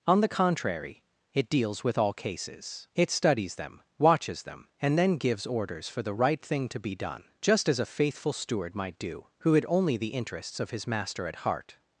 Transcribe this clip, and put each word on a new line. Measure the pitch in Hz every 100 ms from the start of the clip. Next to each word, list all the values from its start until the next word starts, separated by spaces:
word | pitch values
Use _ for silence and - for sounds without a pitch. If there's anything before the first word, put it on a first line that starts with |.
| -
On | 196
the | 214
contrary, | - 185 165 107 82 71 - _ _ _
it | 139 123
deals | 147 110 104
with | 123 120
all | 104
cases; | - 113 87 - 85 - - -
it | - 175
studies | - 170 123 90
them, | - 73 - _ _
watches | 151 160 - 85
them | - 147 - _
and | 143 151
then | 190 160
gives | 127 107
orders | - 120 95 82 -
for | -
the | 107
right | 101 127 156
thing | - 147 127
to | 120
be | 107
done | 95 92 58 - _
just | - 214 -
as | 120
a |
faithful | 117 - 147 - 147
steward | - - 110 87
might | 101 95 -
do | 92 80 - _
who | 165
had | 156 -
only | 180 180 113
the | 110
interests | 131 110 85 - -
of | 110
his | 117 120
master | 110 95 - 87
at | -
heart. | 110 85 - - _ _